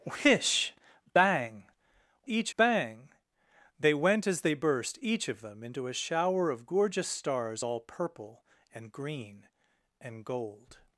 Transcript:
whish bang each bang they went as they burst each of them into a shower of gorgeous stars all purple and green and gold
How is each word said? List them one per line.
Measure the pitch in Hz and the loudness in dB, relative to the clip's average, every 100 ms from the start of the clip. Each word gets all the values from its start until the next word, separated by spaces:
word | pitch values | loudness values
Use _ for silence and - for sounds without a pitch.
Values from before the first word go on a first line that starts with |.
| - - | -10 2
whish | 285 220 - - - - - _ _ | 4 4 4 0 -2 -8 -20 _ _
bang | 175 190 170 117 107 - _ _ _ _ _ - | 4 4 2 -2 -10 -20 _ _ _ _ _ -4
each | 220 220 - | -2 -2 2
bang | 233 220 120 110 - _ _ _ _ _ _ _ | 4 4 -2 -8 -20 _ _ _ _ _ _ _
they | 151 | 2
went | 147 175 214 202 | 4 4 4 2
as | 175 | 0
they | 165 | 0
burst | 147 156 131 110 - | 2 2 2 -2 -6
each | 220 220 - | -2 -2 -2
of | 107 | -6
them | 107 104 | -10 -14
into | 117 135 127 | -10 -8 -6
a | |
shower | 123 - 165 180 185 170 | -6 -2 0 2 2 0
of | 120 120 | -2 -2
gorgeous | 185 208 185 - | 0 2 0 -4
stars | - - 131 113 110 | -4 -2 -2 -2 -4
all | 117 117 | -4 -4
purple | - - 170 - 104 120 _ _ _ | -8 -6 -6 -6 -16 -18 _ _ _
and | 117 113 | -16 -14
green | 139 143 147 104 101 101 _ _ _ _ _ | -10 -8 -8 -12 -16 _ _ _ _ _ _
and | 127 113 110 | -16 -12 -6
gold | 127 110 104 - - _ | -6 -6 -12 -20 -20 _